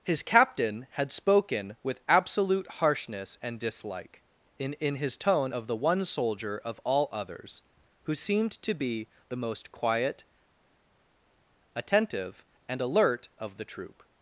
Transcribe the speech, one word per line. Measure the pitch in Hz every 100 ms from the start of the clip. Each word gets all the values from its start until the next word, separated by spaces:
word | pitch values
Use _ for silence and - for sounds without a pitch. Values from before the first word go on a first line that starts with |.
His | - 156
captain | - 233 254 - 113 107 131
had | - 139
spoken | - - - 185 110 98 110
with | 135 127 -
absolute | 175 185 - 196 190 -
harshness | - 160 143 - 101 98 -
and | 123 117
dislike | 113 - 107 90 - - _ _ _ _
in | 135
in | 147 147 139
his | 143 -
tone | - 170 131
of | 123 113
the | 113
one | 147 185 185
soldier | - 120 101 110 104
of | 117 110
all | 123 135 147
others | 107 92 85 - - _ _ _ _
who | -
seemed | 151 - 202 220 -
to | -
be | 165 131 113 107 _ _
the | 127
most | 117 107 -
quiet, | - 117 113 131 - - _ _ _ _ _ _ _ _ _ _ _ _ _ _ 123
attentive, | - 208 220 101 92 - _ _ -
and | 127
alert | 127 175 170 120 - _
of | 107 98
the |
troop. | 107 - 85 - _ _